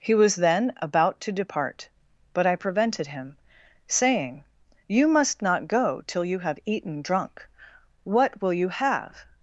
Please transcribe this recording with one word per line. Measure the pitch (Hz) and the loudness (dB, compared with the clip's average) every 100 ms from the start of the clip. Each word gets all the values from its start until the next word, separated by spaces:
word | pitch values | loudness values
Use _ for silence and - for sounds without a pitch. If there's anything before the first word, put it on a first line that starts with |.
He | - | 2
was | 220 214 185 | 4 4 4
then | 170 175 247 - | 2 2 0 -4
about | 160 165 175 - | -2 2 2 0
to | - | -8
depart, | 196 190 151 135 - - _ _ _ _ | -6 -4 -4 -4 -8 -20 _ _ _ _
but | 175 180 | 0 0
I | |
prevented | 180 196 185 226 208 | 0 -2 -2 -2 -4
him, | 143 143 131 143 _ _ _ _ | -8 -10 -14 -18 _ _ _ _
saying: | - - 254 233 160 - - _ _ _ - | -6 0 2 0 -4 -10 -20 _ _ _ -2
"You | 214 311 | 2 4
must | 311 285 - | 4 2 0
not | 190 180 160 | 0 0 0
go | 226 220 135 - | 0 0 -2 -6
till | 180 | -4
you | 175 185 | -2 -2
have | 175 143 | -4 -4
eaten | - 214 185 147 | -4 -4 -4 -8
drunk. | 147 185 - - - _ - - _ _ | -2 -2 -4 -14 -20 _ -20 -20 _ _
What | - 214 262 - | -2 2 2 0
will | 190 | -2
you | 175 180 | 0 -2
have?" | - 269 175 - - - _ | 0 -2 -2 -6 -20 -20 _